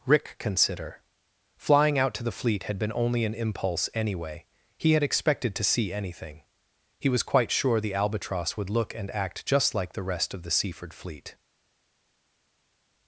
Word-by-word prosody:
Rick 150 +2 +3
consider. 95 -5 +1 0.6
Flying 145 -1 +5
out 130 -3 +2
to 110 - -5
the 115 - -2
fleet 105 -7 -2
had 105 -2 -5
been 105 0 -1
only 120 -1 +1
an 110 - -2
impulse 110 -6 -2
anyway; 95 -9 -4 0.3
he 160 -1 +4
had 155 -1 +4
expected 140 -5 +1
to 105 - -3
see 100 -1 +2
anything. 85 -6 -8 0.6
He 140 - +1
was 125 -3 +3
quite 125 -2 +2
sure 120 -4 +3
the 105 -2 -4
Albatross 100 -3 -2
would 100 -2 -5
look 115 0 -1
and 105 -3 -7
act 95 -3 -5
just 140 0 +3
like 90 - -3
the 95 - -6
rest 90 -3 -2
of 95 -3 -9
the 85 - -9
Seaford 90 -2 0
fleet. 80 -6 -12
105 Hz, 170 wpm, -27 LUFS, 95-120 Hz, 0.6 s, Flying